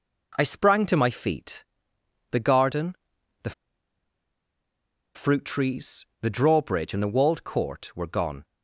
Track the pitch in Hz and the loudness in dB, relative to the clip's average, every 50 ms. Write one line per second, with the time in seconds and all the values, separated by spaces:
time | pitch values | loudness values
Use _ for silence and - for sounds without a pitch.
0 | _ _ _ _ _ _ - - 147 - - - - 202 196 208 214 - 185 156 | _ _ _ _ _ _ -4 -2 0 0 0 4 4 4 4 4 2 2 4 4
1 | 127 123 - - - 107 80 - _ - - - _ _ _ _ _ _ _ _ | 4 2 0 -2 -4 -4 -4 -4 _ -12 -12 -12 _ _ _ _ _ _ _ _
2 | _ _ _ _ _ _ - 123 113 - 131 127 131 135 131 147 160 180 185 _ | _ _ _ _ _ _ -4 0 2 4 4 4 4 2 0 -4 -4 -6 -8 _
3 | _ _ _ _ _ _ _ _ - 123 - _ _ _ _ _ _ _ _ _ | _ _ _ _ _ _ _ _ -10 -10 -10 _ _ _ _ _ _ _ _ _
4 | _ _ _ _ _ _ _ _ _ _ _ _ _ _ _ _ _ _ _ _ | _ _ _ _ _ _ _ _ _ _ _ _ _ _ _ _ _ _ _ _
5 | _ _ _ - - 139 143 139 139 - - 143 135 131 123 139 139 - - - | _ _ _ -4 0 0 0 2 0 -6 -4 -2 -2 -2 -2 -6 -8 -10 -10 -10
6 | - _ _ _ - 117 104 - 131 156 160 156 143 - 98 85 80 - - 101 | -12 _ _ _ -6 -4 0 2 4 4 4 4 2 0 -2 -2 -2 -2 -2 -2
7 | 101 104 104 127 139 151 170 151 _ - - 120 87 69 69 - - - - 87 | -2 0 2 2 2 2 0 -2 _ -4 -2 -2 -2 -2 -6 -10 -14 -14 -8 -8
8 | 87 80 - 101 87 78 71 69 73 _ _ _ | -8 -4 -2 -2 -2 -2 -4 -10 -14 _ _ _